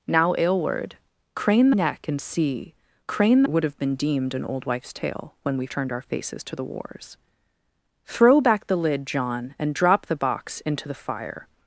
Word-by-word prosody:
Now, 165 Hz, +2 st, +4 dB
Aylward, 190 Hz, -, 0 dB, 0.4 s
crane 240 Hz, +6 st, +5 dB
neck 175 Hz, -, +1 dB
and 145 Hz, -2 st, -2 dB
see 140 Hz, -5 st, -3 dB, 0.3 s
crane 240 Hz, +6 st, +5 dB
would 165 Hz, -7 st, 0 dB
have 145 Hz, -2 st, -3 dB
been 135 Hz, -1 st, -1 dB
deemed 135 Hz, -2 st, -1 dB
an 130 Hz, -, -4 dB
old 135 Hz, -1 st, -6 dB
wife's 125 Hz, 0 st, -4 dB
tale -, -, -7 dB
when 140 Hz, -1 st, -1 dB
we 130 Hz, 0 st, -4 dB
turned 135 Hz, -3 st, -4 dB
our 120 Hz, -, -4 dB
faces -, -, -7 dB
to -, -, -9 dB
the -, -, -5 dB
wars. -, -, -12 dB, 0.9 s
Throw 255 Hz, +5 st, +7 dB
back 225 Hz, -6 st, +3 dB
the 190 Hz, -, +1 dB
lid, 145 Hz, -5 st, -1 dB
John, 125 Hz, -1 st, -4 dB
and 150 Hz, -1 st, -2 dB
drop 180 Hz, +5 st, +4 dB
the 165 Hz, -, -2 dB
box 135 Hz, -2 st, -3 dB
into 150 Hz, -1 st, -4 dB
the 140 Hz, -, -6 dB
fire!" -, -, -8 dB
150 Hz, 180 wpm, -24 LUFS, 135-185 Hz, 0.9 s, Throw